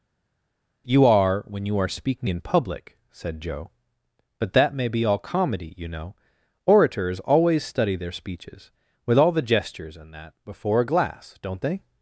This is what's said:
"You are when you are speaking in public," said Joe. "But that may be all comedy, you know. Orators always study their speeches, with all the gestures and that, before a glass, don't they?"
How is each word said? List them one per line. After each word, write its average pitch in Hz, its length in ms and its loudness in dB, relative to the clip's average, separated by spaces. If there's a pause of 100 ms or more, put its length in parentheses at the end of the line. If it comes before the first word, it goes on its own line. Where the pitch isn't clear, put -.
(880)
"You 135 160 6
are 101 440 4
when 101 180 -8
you 104 140 0
are 95 80 2
speaking - 420 -6
in 87 120 -4
public," - 580 -4 (100)
said 80 320 -10
Joe. 78 300 -8 (640)
"But 104 160 -6
that 143 220 4
may 127 120 -4
be 113 160 -2
all 104 140 2
comedy, 104 600 -4
you 82 100 -10
know. 82 280 -10 (520)
Orators 101 540 2
always 160 420 2
study 101 320 -2
their 87 160 -8
speeches, - 580 -14 (380)
with 120 100 4
all 156 140 6
the 165 100 0
gestures 101 560 -2
and 80 160 -20
that, 78 220 -16 (100)
before 104 360 -2
a 123 40 0
glass, 143 560 -4
don't 95 220 -8
they?" 175 220 -4 (180)